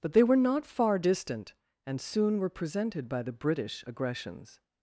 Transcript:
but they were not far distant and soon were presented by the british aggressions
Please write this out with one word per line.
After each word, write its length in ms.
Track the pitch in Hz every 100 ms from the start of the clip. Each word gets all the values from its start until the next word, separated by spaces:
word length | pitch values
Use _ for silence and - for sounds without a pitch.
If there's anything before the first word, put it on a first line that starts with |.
but 120 | 160
they 100 | 208
were 180 | 240 262
not 240 | 254 277
far 320 | - - 226 196
distant 560 | 175 185 - 113 98 _ _ _
and 160 | - 135
soon 380 | - 214 214 208
were 100 | 185
presented 580 | - 165 202 220 165 120
by 140 | 127
the 100 | 120
british 540 | 117 147 156 104 -
aggressions 760 | - 117 127 123 - 87 101 - _ _